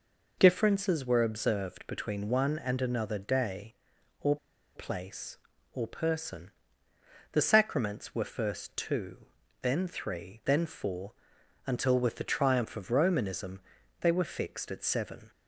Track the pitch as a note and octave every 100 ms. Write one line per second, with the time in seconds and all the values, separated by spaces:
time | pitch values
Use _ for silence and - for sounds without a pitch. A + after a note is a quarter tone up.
0 | _ _ _ _ F#3 - G#3+ G3 - D#3+
1 | B2 A#2+ A2+ G#2+ B2 G#2 F#2+ - - -
2 | - G2+ G#2 B2+ C#3 D3+ B2+ B2+ B2+ B2
3 | G#2+ G#2 F#2+ C3 A2+ F#2+ A2 _ _ _
4 | _ _ C#3+ D3 _ _ _ - - G2
5 | F#2+ - - - _ _ _ C3 A2+ -
6 | D#3+ D#3+ - E2+ F2 _ _ _ _ _
7 | _ - - D#3 - G#3+ G#3+ D3+ G#2 G#2
8 | - A#2+ - - G#2+ G2+ - - - C3+
9 | F#2+ - - _ _ _ B2 D3+ F#3 -
10 | - F2 F#2 A2 - D3 E3+ - G2+ F2+
11 | G2 _ _ _ _ _ - B2 C3 B2+
12 | A#2+ - - - C3+ B2+ A2+ A2 F#2 B2
13 | F3+ E3 G2 F#2+ F#2+ F#2+ _ - _ _
14 | E3+ F3 F3 - F2+ - - G2 - A#2+
15 | G#2+ F#2+ G#2+ _